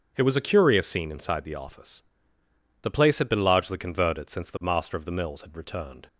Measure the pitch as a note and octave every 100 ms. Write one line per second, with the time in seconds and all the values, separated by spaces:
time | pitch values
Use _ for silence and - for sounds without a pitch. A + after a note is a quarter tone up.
0 | _ - C3 C3+ - G3+ E3+ G2+ - F2+
1 | D#2+ D2+ - D#2+ D2 D2 C2+ - - -
2 | _ _ _ _ _ _ _ _ A2 -
3 | D3+ C#3+ C3+ G#2+ F#2+ F#2 - F#2 F2+ E2
4 | E2+ D#2+ D2+ - E2+ - F2+ E2+ - E2
5 | D#2 F2+ E2 D2 E2+ D#2+ D#2 F#2 D2 B1+
6 | -